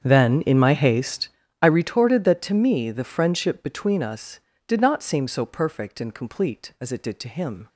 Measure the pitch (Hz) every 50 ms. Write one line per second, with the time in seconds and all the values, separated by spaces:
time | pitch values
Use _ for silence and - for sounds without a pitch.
0 | - 127 135 135 127 117 123 156 - - 135 131 131 131 147 - 151 131 113 120
1 | 131 - - - - - _ _ _ _ _ _ 165 165 156 170 165 - - 240
2 | 233 240 254 240 185 - - 262 - - 202 208 233 262 226 135 113 113 107 120
3 | 127 - - - 165 170 175 - - 175 - - - 143 - - - 208 202 185
4 | 131 107 110 110 - - - - _ _ _ _ _ - 226 208 240 269 302 -
5 | - - - 147 135 123 - 135 120 - - - 160 156 - - 107 101 _ -
6 | 120 113 - - 120 113 - - 196 151 107 _ - - _ _ 131 120 127 110
7 | - 117 104 _ - 120 - 160 180 135 107 90 110 _ _